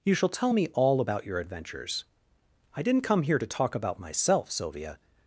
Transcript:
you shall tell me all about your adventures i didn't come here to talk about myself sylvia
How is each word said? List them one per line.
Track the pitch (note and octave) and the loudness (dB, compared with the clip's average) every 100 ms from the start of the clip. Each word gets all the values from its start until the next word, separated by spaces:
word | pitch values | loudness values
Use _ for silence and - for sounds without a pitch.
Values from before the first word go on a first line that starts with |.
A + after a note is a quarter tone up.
you | G3 | 2
shall | F#3 F3+ | 2 2
tell | - B3 | 2 2
me | A3+ D#3+ | 2 2
all | - C3 C3+ | 2 4 4
about | A2 G#2 G#2 | 2 -2 -4
your | F2+ | -6
adventures | F2 F2 D#2+ - A#1+ - - _ _ _ _ _ _ - | -4 -10 -10 -12 -8 -8 -10 _ _ _ _ _ _ -4
i | |
didn't | F#3 C4 | 0 0
come | - G#3 | 2 2
here | C#3+ C#3+ | 2 0
to | A2 | 0
talk | - B2+ | -2 -2
about | A#2 G#2 F2+ | 0 -4 -6
myself | E2 D#2 - F#3 - | -6 -2 2 2 0
sylvia | - E2+ D2 D#2 D#2 _ _ | -6 -6 -8 -10 -12 _ _